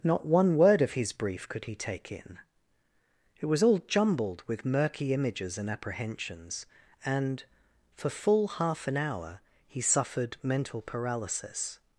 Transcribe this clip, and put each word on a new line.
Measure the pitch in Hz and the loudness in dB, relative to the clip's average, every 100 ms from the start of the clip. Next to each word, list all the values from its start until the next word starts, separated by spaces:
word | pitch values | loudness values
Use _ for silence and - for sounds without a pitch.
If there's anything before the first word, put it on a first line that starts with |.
Not | 165 170 | 2 0
one | 156 170 190 156 | 4 4 6 8
word | 185 202 | 8 8
of | 131 | 4
his | 131 107 | 0 -4
brief | - 104 92 - | -2 -4 -4 -8
could | 110 - | -10 -8
he | 104 | -8
take | - 92 - | -8 -8 -10
in. | 98 - 92 _ _ _ _ _ _ _ _ _ _ | -14 -14 -20 _ _ _ _ _ _ _ _ _ _
It | 156 | 0
was | 151 | 6
all | 226 196 | 6 6
jumbled | - 202 214 151 104 90 - | 2 2 4 2 0 -4 -6
with | 113 131 | -4 0
murky | 135 151 - 139 | 2 0 -2 -2
images | 135 135 95 92 107 | 0 0 -2 -8 -4
and | 104 | -4
apprehensions, | 107 104 92 113 110 - 85 85 - - _ _ _ 135 | -4 -6 -6 -6 -6 -10 -12 -12 -12 -12 _ _ _ -2
and | 135 135 131 - _ _ _ _ - | -2 -2 -4 -10 _ _ _ _ -8
for | 143 | -8
full | - - 214 208 | -2 2 2 2
half | - 165 156 - | -2 -2 -2 -4
an | 139 | -2
hour | 151 101 82 90 _ _ _ | -2 -6 -10 -14 _ _ _
he | 131 | -6
suffered | - 143 127 - 120 - | 0 0 0 -4 -6 -6
mental | 131 131 131 117 | -2 -2 -2 -8
paralysis. | - 120 123 120 104 - - - - - _ | -8 -6 -4 -4 -4 -8 -8 -10 -10 -12 _